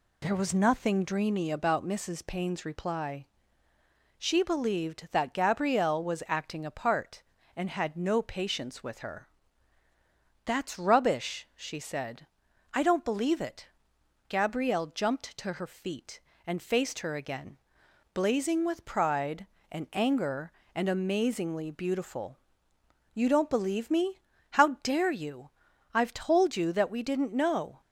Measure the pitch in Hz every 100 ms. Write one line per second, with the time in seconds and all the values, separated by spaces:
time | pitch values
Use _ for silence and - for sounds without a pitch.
0 | _ _ 165 190 190 190 208 254 226 196
1 | 185 196 214 202 160 151 165 165 175 202
2 | - 165 - 185 180 180 160 156 180 165
3 | 147 139 139 _ _ _ _ _ _ _
4 | _ _ - 330 359 320 233 185 160 160
5 | 170 185 180 - 185 226 294 247 165 156
6 | 170 165 - 156 - 160 156 - 240 180
7 | - - _ _ _ - 185 202 160 160
8 | 180 226 226 - 190 - 123 - 123 -
9 | 110 78 - _ _ _ _ _ _ _
10 | _ _ _ _ - 240 - - 180 240
11 | 247 131 - - - _ - 151 - 147
12 | 117 131 - _ _ _ _ 262 302 349
13 | - 208 254 320 139 - - _ _ _
14 | _ _ _ 190 208 247 262 180 160 -
15 | 208 262 - - 202 170 175 - 190 143
16 | - - _ _ - 175 - 233 269 -
17 | 165 147 139 135 147 139 _ _ _ _
18 | _ 180 196 262 277 330 339 330 - 214
19 | 165 143 143 165 190 _ _ 160 156 185
20 | 240 269 156 135 165 _ _ - 190 185
21 | 185 202 240 226 170 160 156 147 180 185
22 | 170 123 101 135 _ _ _ _ _ _
23 | _ 220 247 294 302 240 190 202 233 330
24 | 370 381 _ _ _ - 294 262 254 285
25 | 370 233 147 131 143 _ _ _ _ 226
26 | 240 - - 339 370 202 165 175 175 226
27 | 240 269 262 233 320 269 147 135 _